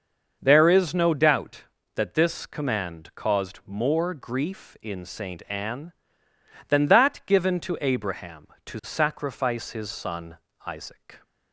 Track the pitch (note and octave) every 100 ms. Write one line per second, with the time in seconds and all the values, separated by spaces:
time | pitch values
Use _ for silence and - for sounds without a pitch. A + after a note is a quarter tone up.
0 | _ _ _ _ C3 D3 E3 F#3 E3+ F3
1 | E3+ D3 D#3 B2+ D#2+ - _ _ _ -
2 | G#2 - E3 - - - C#3+ G#2+ F2+ E2
3 | D#2 - A2 G2+ F#2+ - - G2+ B2 D#3+
4 | F3 D#3 A#2+ B2+ D#3 F#3+ - - A2 F#2+
5 | F2 - G2 F2 - G2+ G#2 B2+ E3 _
6 | _ _ _ _ _ - - C#3+ D3 G#3
7 | C#4 - - G3 F3+ F3+ - D#3+ C#3+ B2+
8 | G2+ - F2+ D#2+ - _ - A2 - -
9 | D3+ - C#3+ - B2+ A#2+ - A2+ G#2 -
10 | G#2 E2+ E2+ E2 _ _ - D#2+ - -
11 | - - _ _ _